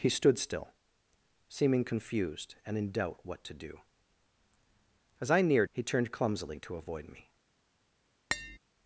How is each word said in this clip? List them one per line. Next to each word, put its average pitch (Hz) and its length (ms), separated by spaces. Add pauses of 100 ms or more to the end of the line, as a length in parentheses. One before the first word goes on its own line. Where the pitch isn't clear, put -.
He - 80
stood 127 300
still, - 300 (760)
seeming 131 360
confused 104 720 (100)
and 107 100
in 104 140
doubt 95 320
what 90 220
to - 100
do. 76 280 (1400)
As 120 80
I 180 140
neared 131 280
he - 100
turned 120 300
clumsily 87 480
to - 160
avoid 80 320
me. - 220 (1600)